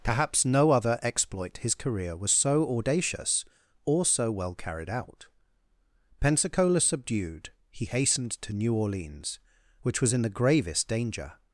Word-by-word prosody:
Perhaps -, -, +2 dB
no 140 Hz, +4 st, +5 dB
other 120 Hz, -3 st, +2 dB
exploit 95 Hz, -6 st, -2 dB
his 115 Hz, -2 st, 0 dB
career 95 Hz, -, -5 dB
was 100 Hz, +5 st, 0 dB
so 140 Hz, -2 st, +4 dB
audacious, 135 Hz, +9 st, 0 dB, 0.4 s
or 160 Hz, +5 st, +1 dB
so 120 Hz, -8 st, +3 dB
well 90 Hz, -4 st, -6 dB
carried 80 Hz, -2 st, -10 dB
out. -, -, -9 dB, 0.9 s
Pensacola 170 Hz, +4 st, +3 dB
subdued, 110 Hz, -, -1 dB, 0.2 s
he -, -, -8 dB
hastened 125 Hz, -1 st, +1 dB
to 110 Hz, -, -9 dB
New 110 Hz, +3 st, -1 dB
Orleans, 95 Hz, -9 st, -5 dB, 0.4 s
which 125 Hz, +3 st, -2 dB
was 130 Hz, -2 st, +3 dB
in 125 Hz, -2 st, +1 dB
the 115 Hz, -, -1 dB
gravest 130 Hz, +7 st, +1 dB
danger. 115 Hz, -1 st, -5 dB
120 Hz, 140 wpm, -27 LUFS, 100-140 Hz, 0.9 s, no